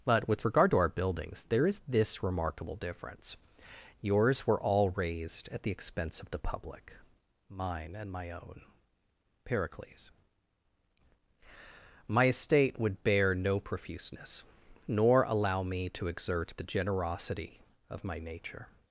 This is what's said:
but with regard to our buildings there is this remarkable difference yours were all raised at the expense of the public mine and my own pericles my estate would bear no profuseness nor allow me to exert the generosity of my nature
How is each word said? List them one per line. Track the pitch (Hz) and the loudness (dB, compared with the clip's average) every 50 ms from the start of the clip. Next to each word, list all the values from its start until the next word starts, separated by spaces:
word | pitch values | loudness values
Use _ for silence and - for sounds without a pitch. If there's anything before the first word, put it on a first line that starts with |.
| _ | _
but | 127 117 110 110 | 4 4 4 4
with | - 107 - - | 2 0 2 2
regard | 117 - 151 180 196 | 2 6 6 6 6
to | 143 | 6
our | 95 87 92 | 4 4 4
buildings | - - 92 95 87 80 78 82 85 - - | 2 0 0 0 -2 -2 -6 -8 -10 -12 -4
there | - 113 113 147 | 0 2 2 2
is | 190 196 - - | 2 0 -2 -6
this | 143 123 110 110 - - - - | 0 2 2 2 2 0 -2 -2
remarkable | 92 92 85 80 80 - - 85 80 80 | -2 0 0 -2 -2 -4 -4 -8 -8 -8
difference | 107 - 87 87 - - - - - - - - - _ - _ - - - - - - - - _ | -6 -6 -6 -6 -8 -12 -14 -14 -8 -6 -6 -6 -6 _ -20 _ -20 -20 -20 -20 -20 -20 -20 -16 _
yours | - 101 101 104 110 127 135 - - | -2 2 4 4 4 4 2 2 2
were | - 107 - | 2 2 2
all | - 110 101 101 104 95 | 2 2 4 4 4 4
raised | 92 98 90 85 85 82 80 82 - - - - | 2 0 -2 -2 -2 -4 -6 -6 -8 -8 -8 -8
at | - 120 - | -10 -4 -4
the | 110 | -4
expense | 92 - - - - 87 82 82 - - | -4 -4 -8 -6 -4 -4 -4 -2 -4 -4
of | - - | -4 -4
the | - - | -8 -4
public | - - - - - - 71 - _ - - - - _ _ _ _ _ _ _ _ _ | -2 -2 -4 -4 -8 -12 -14 -14 _ -20 -20 -20 -20 _ _ _ _ _ _ _ _ _
mine | 101 95 92 90 87 80 78 82 87 | -8 -6 -4 -4 -4 -6 -8 -10 -10
and | 104 107 98 | -10 -10 -8
my | 92 90 87 85 | -8 -8 -8 -8
own | 85 85 - - - - - - _ _ _ _ _ _ _ _ _ _ _ _ _ _ _ | -10 -10 -12 -14 -16 -18 -20 -20 _ _ _ _ _ _ _ _ _ _ _ _ _ _ _
pericles | - 123 104 87 76 - - - - - - - - _ _ _ _ _ _ _ _ _ _ _ _ _ _ _ _ _ _ _ _ _ _ _ _ _ _ - - - - - - - - - - - - - | -2 -2 -2 -2 -4 -6 -12 -16 -14 -14 -16 -16 -16 _ _ _ _ _ _ _ _ _ _ _ _ _ _ _ _ _ _ _ _ _ _ _ _ _ _ -20 -20 -20 -20 -20 -20 -20 -20 -20 -20 -20 -20 -8
my | - 104 120 127 | 0 4 6 6
estate | 131 127 - - - 156 147 139 131 - - | 6 4 2 2 4 6 6 6 4 2 0
would | 113 107 98 - _ | -2 -2 -2 0 _
bear | 113 101 101 98 95 92 | 4 4 6 4 4 2
no | 92 92 98 98 101 | 2 2 0 0 0
profuseness | - - 101 - - - 82 82 - - - - - - - - - - - - - - - - - | -2 -4 -8 -8 -6 -10 -10 -8 -8 -8 -8 -8 -6 -6 -6 -6 -6 -12 -20 -20 -20 -20 -20 -14 -6
nor | - 113 104 110 117 123 131 - | -2 2 4 6 6 6 6 4
allow | - 113 104 104 98 92 95 92 | 4 2 2 2 2 0 0 -2
me | 92 92 90 90 90 | -2 -2 -4 -4 -4
to | - - 101 | -4 -4 -4
exert | 85 82 - - - 90 85 80 - - | -4 -4 -4 -2 -2 0 -2 -2 -4 -8
the | - 87 | -10 -8
generosity | - - 101 90 101 98 95 87 85 87 - - - 98 - 80 - - - - _ _ _ _ _ | -4 -2 -2 0 0 0 0 0 -2 -2 -2 -2 -2 -2 -4 -6 -10 -12 -20 -20 _ _ _ _ _
of | - - - | -12 -8 -6
my | 95 82 | -6 -6
nature | 80 80 82 82 85 - - - - - - _ _ _ _ | -6 -8 -10 -10 -10 -10 -12 -12 -12 -16 -18 _ _ _ _